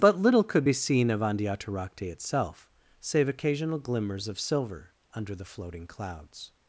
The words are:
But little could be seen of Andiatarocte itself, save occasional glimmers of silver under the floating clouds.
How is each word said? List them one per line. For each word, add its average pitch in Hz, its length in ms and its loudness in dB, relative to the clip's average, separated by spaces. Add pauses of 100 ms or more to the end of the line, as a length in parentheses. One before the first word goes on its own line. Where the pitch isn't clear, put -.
But 196 160 8
little 220 260 6
could 156 220 2
be 139 80 6
seen 127 380 2
of 107 100 0
Andiatarocte 101 880 -4
itself, 90 600 -6 (320)
save 143 260 2
occasional 147 520 -2
glimmers 107 500 -2
of 95 100 -10
silver 110 520 -4 (220)
under 104 220 -8
the 92 80 -12
floating 85 440 -12
clouds. 87 640 -12 (160)